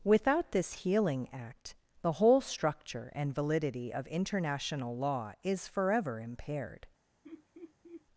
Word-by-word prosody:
Without 270 +11 +5
this 185 -5 0
healing 185 - +1
act 125 -1 -13 0.3
the 170 -1 +2
whole 230 - +8
structure 150 - -4
and 145 -2 -3
validity 145 -5 -1
of 135 - -5
international 155 - -2
law 130 -6 -2
is 190 0 -2
forever 195 - 0
impaired. 120 +5 -8
150 Hz, 110 wpm, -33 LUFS, 130-195 Hz, 0.3 s, whole